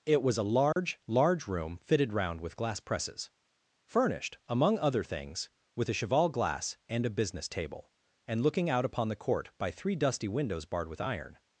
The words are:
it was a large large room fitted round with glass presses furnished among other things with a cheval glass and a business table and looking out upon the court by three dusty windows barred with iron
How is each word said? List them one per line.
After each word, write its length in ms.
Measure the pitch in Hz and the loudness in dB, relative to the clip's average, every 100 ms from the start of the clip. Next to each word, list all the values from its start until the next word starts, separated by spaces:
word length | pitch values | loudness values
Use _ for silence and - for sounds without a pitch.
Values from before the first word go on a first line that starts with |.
it 180 | - 147 | 4 4
was 160 | 127 110 | 4 2
a 120 | 101 | 2
large 480 | 120 143 180 180 - | 4 4 2 -2 -8
large 400 | - 113 156 180 | 0 4 4 2
room 320 | 104 90 80 87 | 0 -2 -2 -8
fitted 340 | - 156 131 | 0 2 4
round 300 | 104 90 85 | 0 0 -2
with 140 | 82 | -8
glass 240 | - 113 101 | -4 -4 -4
presses 500 | - 92 - - - _ _ _ _ _ | -4 -4 -4 -10 -14 _ _ _ _ _
furnished 540 | _ 233 254 110 - - - | _ 2 2 0 -6 -10 -2
among 320 | 123 165 220 | 2 4 4
other 240 | 151 123 | 2 2
things 480 | - 80 71 80 - _ _ | -2 -6 -6 -10 -10 _ _
with 140 | - 117 | -4 -2
a 40 | |
cheval 360 | 107 110 135 170 | -2 2 2 2
glass 480 | 123 95 69 - - - | 2 -2 -2 -6 -10 -4
and 160 | 117 | -2
a 40 | 120 | 0
business 380 | 107 104 76 - | 0 -2 -2 -6
table 440 | - 76 - - _ _ _ - | -6 -6 -8 -16 _ _ _ -6
and 140 | 113 | 0
looking 260 | 143 160 175 | 0 2 0
out 180 | 127 | 0
upon 240 | 123 - 110 | 0 -2 -2
the 120 | 107 | -2
court 300 | - 95 - _ | 0 -2 -2 _
by 100 | 95 | -6
three 260 | - 190 | -4 -4
dusty 320 | 180 139 - 104 | 0 0 0 -4
windows 380 | 117 131 82 | -2 -2 -4
barred 240 | 80 87 80 | -4 -6 -4
with 120 | 80 | -6
iron 360 | - 101 69 - _ _ | -4 -6 -8 -16 _ _